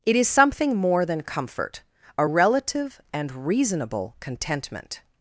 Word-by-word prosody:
It 225 - +3
is 245 -1 +5
something 280 0 +5
more 180 -2 +2
than 165 -3 -3
comfort; 145 -4 -7 0.3
a 150 - +3
relative 260 - +2
and 140 -2 -7
reasonable 170 - -1
contentment. 140 +2 -7
175 Hz, 125 wpm, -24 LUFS, -, 0.3 s, is